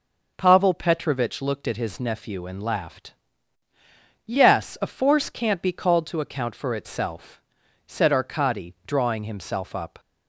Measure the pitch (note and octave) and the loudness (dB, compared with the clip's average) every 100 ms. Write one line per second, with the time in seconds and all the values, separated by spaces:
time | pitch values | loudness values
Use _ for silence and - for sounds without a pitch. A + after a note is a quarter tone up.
0 | _ _ _ - F#3 F#3 F#3+ F3 F3 E3 | _ _ _ 0 6 6 6 2 0 0
1 | - B2+ A#2 - C#3 C#3 - G#2+ A2+ - | 0 0 -2 -2 -4 -2 -4 -4 -4 -4
2 | A#2+ A2 - G2 F2+ F#2+ G#2+ G#2+ E2 - | -4 -4 -6 -8 -6 -6 -4 -4 -6 -16
3 | - _ _ _ _ _ _ _ _ _ | -20 _ _ _ _ _ _ _ _ _
4 | _ _ - B3 A#3 A#2+ - - G3 - | _ _ -6 6 6 6 0 -8 -8 0
5 | C4+ D4 - - A3+ F#3 F#3+ F3 F#3 E3+ | 2 2 0 -4 -2 0 -2 0 2 2
6 | D#3+ E3+ D3 C#3 A#2+ - C3+ A2+ - - | 2 -6 -6 -4 -4 -4 -4 -4 -6 -4
7 | F#2+ E2 - - _ _ _ _ _ - | -4 -6 -16 -20 _ _ _ _ _ 0
8 | D#3+ C3+ B2+ - C#3 G#2+ F2 - - C#3 | 2 2 0 -2 0 -2 -8 -16 -4 0
9 | B2 A2 G#2+ G#2 - G2+ F#2 F#2+ E2+ - | 0 -2 -6 -8 -6 -6 -4 -6 -8 -12
10 | _ _ | _ _